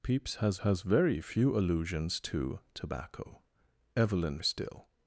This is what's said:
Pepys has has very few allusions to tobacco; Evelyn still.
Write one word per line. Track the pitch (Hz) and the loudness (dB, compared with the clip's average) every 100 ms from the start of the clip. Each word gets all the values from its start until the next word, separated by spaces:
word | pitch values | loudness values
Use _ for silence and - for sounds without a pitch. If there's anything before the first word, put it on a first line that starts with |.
Pepys | - 131 - | 0 -2 -2
has | - 107 92 | 0 0 2
has | 101 92 | 2 0
very | 90 113 175 82 | 4 4 4 0
few | - 110 131 107 | -2 2 4 4
allusions | 90 82 82 80 80 - | 2 2 0 -2 -2 -4
to | - 78 67 80 _ | -4 -2 -2 -6 _
tobacco; | - 76 65 - - - - _ _ _ _ _ - | -10 -6 -6 -8 -12 -14 -16 _ _ _ _ _ 0
Evelyn | 113 95 80 71 | 2 2 0 -2
still. | - - 50 - - _ | -4 -4 -6 -8 -20 _